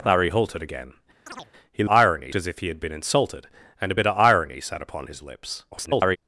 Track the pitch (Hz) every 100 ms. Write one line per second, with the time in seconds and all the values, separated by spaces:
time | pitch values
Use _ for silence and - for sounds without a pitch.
0 | - 90 87 104 107 85 78 67 64 _
1 | _ _ - - - _ _ - 104 110
2 | 107 80 67 95 87 - 90 80 82 78
3 | - 143 120 69 - - - _ 98 98
4 | 104 101 113 98 76 65 - 80 - 80
5 | 67 71 71 60 - - _ - - 131
6 | 95 92